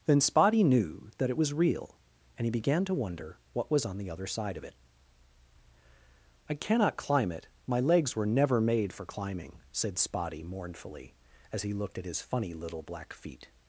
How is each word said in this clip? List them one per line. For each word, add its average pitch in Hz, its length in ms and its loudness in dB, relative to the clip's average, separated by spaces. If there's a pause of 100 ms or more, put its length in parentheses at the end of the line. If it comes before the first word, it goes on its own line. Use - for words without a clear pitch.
Then 143 160 6
Spotty 208 420 6
knew 107 540 4
that 127 120 0
it 123 80 -2
was 147 160 0
real, 147 440 0 (400)
and 117 80 0
he 113 60 2
began 139 340 0
to 190 80 -2
wonder 87 440 -6 (160)
what - 160 -2
was 143 160 2
on 95 120 -6
the 98 120 -6
other 87 160 -6
side 101 320 -4
of 67 60 -10
it. - 120 -14 (1700)
"I 147 60 -2
cannot 214 420 2
climb 120 360 2
it, - 160 -10 (200)
my 123 120 2
legs 151 360 4
were 107 100 0
never 127 360 4
made 113 320 2
for 98 120 -12
climbing," 98 560 -8 (100)
said 98 260 -4
Spotty 82 440 -4
mournfully 85 720 -10 (380)
as 107 120 -4
he 104 100 -2
looked 101 240 -4
at 90 80 -8
his 87 160 -6
funny 104 320 -4
little 80 280 -8
black - 320 -12
feet. - 360 -14 (180)